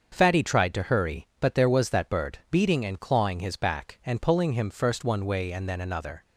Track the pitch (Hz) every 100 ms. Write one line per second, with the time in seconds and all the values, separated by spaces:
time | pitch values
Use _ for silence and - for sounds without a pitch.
0 | _ - 185 175 - 120 90 98 92 117
1 | 85 73 - _ 139 - 127 131 117 98
2 | - 92 71 - _ 170 196 156 107 95
3 | - 127 101 87 95 - 95 76 - -
4 | - 120 - 170 170 120 104 - 123 117
5 | 120 104 98 95 92 90 95 90 90 85
6 | 78 76 _